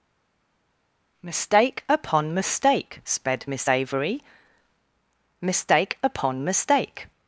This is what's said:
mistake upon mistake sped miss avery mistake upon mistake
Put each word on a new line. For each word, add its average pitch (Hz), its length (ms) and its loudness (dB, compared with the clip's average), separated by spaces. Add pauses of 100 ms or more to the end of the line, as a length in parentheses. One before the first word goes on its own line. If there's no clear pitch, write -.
(1200)
mistake 208 640 2
upon 160 460 0
mistake - 680 0
sped - 420 -4
miss 139 240 -4
avery 135 560 0 (1200)
mistake 175 600 0
upon 131 440 -2
mistake - 640 -2 (180)